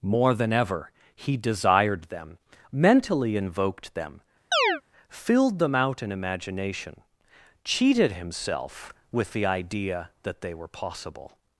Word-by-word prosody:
More 120 +6 +4
than 115 -1 0
ever 120 +1 0 0.2
he 140 -1 -3
desired 105 -4 +3
them, 85 0 -13 0.3
mentally 165 - +5
invoked 95 0 -3
them, - - -9 0.9
filled 245 -5 +2
them 150 -6 +2
out 130 0 +1
in 105 -3 -5
imagination, 95 0 -6 0.6
cheated 255 - +4
himself 85 -2 -7 0.2
with - - -2
the 105 -2 -1
idea 95 -1 -3
that - - -7
they 85 - -7
were 80 0 -13
possible. - - -11
105 Hz, 120 wpm, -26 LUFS, 95-130 Hz, 0.9 s, mentally